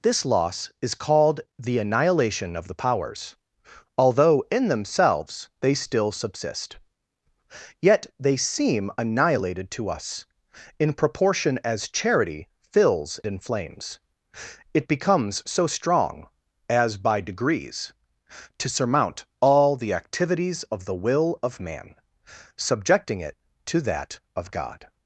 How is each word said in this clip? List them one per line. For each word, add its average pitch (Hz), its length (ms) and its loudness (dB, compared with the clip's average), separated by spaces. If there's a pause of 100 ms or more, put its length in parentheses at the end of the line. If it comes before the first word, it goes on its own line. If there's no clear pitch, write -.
This 233 220 0
loss 90 460 0 (100)
is 123 140 -4
called 151 460 4 (180)
the 120 180 -2
annihilation 110 760 0
of 85 120 -8
the 90 60 -10
powers. 117 640 -4 (640)
Although 135 520 6
in 247 160 0
themselves 107 840 0 (100)
they 139 160 2
still 110 360 -2
subsist, - 680 -8 (1040)
yet 196 240 4 (120)
they 139 160 2
seem 131 640 0
annihilated 113 760 0
to 104 180 -6
us, - 360 -10 (540)
in 151 140 2
proportion 156 720 2
as 113 260 -4
charity 101 580 0 (140)
fills 104 640 2
inflames; 98 760 -8 (720)
it 151 160 2
becomes 139 600 2
so 175 180 0
strong, 143 600 -2 (420)
as 117 280 2
by 104 240 0
degrees 95 720 -6 (640)
to - 100 -6
surmount 127 580 -2 (140)
all 143 380 6
the 110 160 -2
activities 175 720 -4
of 101 200 -8
the 95 120 -4
will 139 460 0
of 123 200 -6
man, 82 340 -10 (600)
subjecting 113 640 0
it 76 160 -10 (300)
to 165 120 0
that 90 400 -4 (160)
of 90 160 -6
God. 62 380 -8 (160)